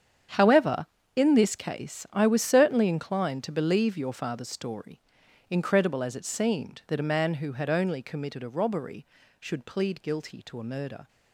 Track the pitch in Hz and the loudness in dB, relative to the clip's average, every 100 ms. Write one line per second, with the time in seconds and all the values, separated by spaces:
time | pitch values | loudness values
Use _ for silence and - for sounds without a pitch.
0 | _ _ _ - 202 294 208 123 - _ | _ _ _ 4 8 8 4 -4 -6 _
1 | _ - 285 269 196 - - - 151 - | _ 2 4 6 4 0 -8 -8 -12 -14
2 | - 196 220 220 - 254 302 247 202 165 | -8 2 2 2 4 6 6 4 2 0
3 | - 190 175 135 147 151 156 190 226 180 | -2 -2 -2 -4 -4 -2 2 2 0 -2
4 | 131 123 123 120 123 - 123 107 - - | -6 -6 -8 -6 -10 -10 -8 -8 -12 -20
5 | _ _ _ _ _ 180 - 196 185 135 | _ _ _ _ _ -2 4 4 4 -2
6 | 123 120 - - 220 185 - - - 151 | -4 -6 -10 -2 -2 -2 -6 -16 -6 -4
7 | 151 151 160 156 151 123 147 165 185 143 | 0 0 0 -2 -6 -4 0 0 0 -4
8 | - 151 143 131 120 135 226 190 127 - | -6 -8 -8 -8 -8 -2 -2 -2 -6 -14
9 | - _ _ _ - 147 - - 196 180 | -18 _ _ _ -8 -8 -6 -2 -2 -4
10 | - 156 - 120 - 120 113 135 139 120 | -6 -6 -8 -16 -14 -10 -8 -8 -8 -12
11 | - _ _ | -18 _ _